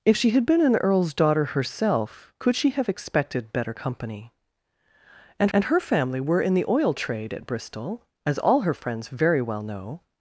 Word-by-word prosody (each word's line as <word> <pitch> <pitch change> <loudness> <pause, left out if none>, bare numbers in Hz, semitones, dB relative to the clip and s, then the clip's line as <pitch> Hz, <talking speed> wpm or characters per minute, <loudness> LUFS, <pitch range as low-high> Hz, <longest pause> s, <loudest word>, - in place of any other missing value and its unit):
If 220 0 +6
she 235 0 +3
had 255 0 +3
been 330 +1 +5
an 260 -8 +5
Earl's 185 -4 +2
daughter 155 0 +3
herself 135 - -2
could 245 0 +2
she 280 +2 +2
have 260 -4 -2
expected 130 - -3
better 115 -2 -3
company? 115 -2 -8 1.1
and 200 0 +4
and 200 0 +4
her 340 - +3
family 130 - -1
were 165 +6 +1
in 185 - +1
the 185 - +2
oil 270 +6 +2
trade 110 -2 -5
at - - -10
Bristol, 125 - -8 0.2
as 145 -1 0
all 265 +8 +4
her 160 - 0
friends 115 -3 -7
very 155 +1 +2
well 110 -3 -5
know. 105 - -10
155 Hz, 190 wpm, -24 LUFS, -, 1.1 s, If